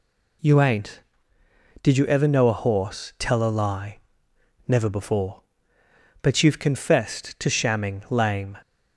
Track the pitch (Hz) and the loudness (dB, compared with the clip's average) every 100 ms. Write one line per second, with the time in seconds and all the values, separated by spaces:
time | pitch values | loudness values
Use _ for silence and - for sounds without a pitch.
0 | _ _ _ _ 151 143 139 107 101 - | _ _ _ _ 4 4 4 0 -6 -18
1 | _ _ _ _ _ _ _ - - 135 | _ _ _ _ _ _ _ -2 0 2
2 | 143 143 151 139 120 107 123 101 98 - | 2 2 2 4 4 2 0 0 -2 -8
3 | - _ - 117 113 110 104 98 101 - | -18 _ -2 0 0 0 -2 -4 -10 -16
4 | _ _ _ _ _ _ - 123 107 101 | _ _ _ _ _ _ -2 0 0 -4
5 | - 107 95 - _ _ _ _ _ _ | -2 -2 -2 -8 _ _ _ _ _ _
6 | _ _ 143 - 160 - 151 135 - 151 | _ _ 0 4 2 2 -2 -2 2 0
7 | 110 - - - 147 - 120 110 101 98 | 0 -12 -14 -6 -4 -2 0 -2 -4 -8
8 | - 120 110 101 98 101 _ _ _ | -4 0 0 -2 -8 -14 _ _ _